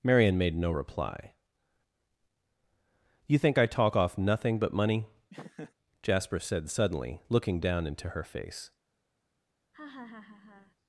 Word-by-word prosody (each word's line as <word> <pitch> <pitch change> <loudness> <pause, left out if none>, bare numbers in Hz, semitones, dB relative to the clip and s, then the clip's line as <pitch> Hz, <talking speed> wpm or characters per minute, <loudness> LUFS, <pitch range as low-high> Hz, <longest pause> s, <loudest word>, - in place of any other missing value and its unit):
Marian 120 -7 +6
made 90 -3 +1
no 85 0 -1
reply. 75 -5 -6 1.9
'You 150 0 +5
think 145 -2 +3
I 120 - +7
talk 110 -2 +2
off 90 0 +2
nothing 110 +3 +1
but - - -1
money?' 110 +2 +1 1.0
Jasper 95 0 0
said 75 -3 -4
suddenly, 80 - -2
looking 105 -7 +1
down 85 -2 -1
into 75 -1 -8
her - - -7
face. - - -11
100 Hz, 110 wpm, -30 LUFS, 85-110 Hz, 1.9 s, I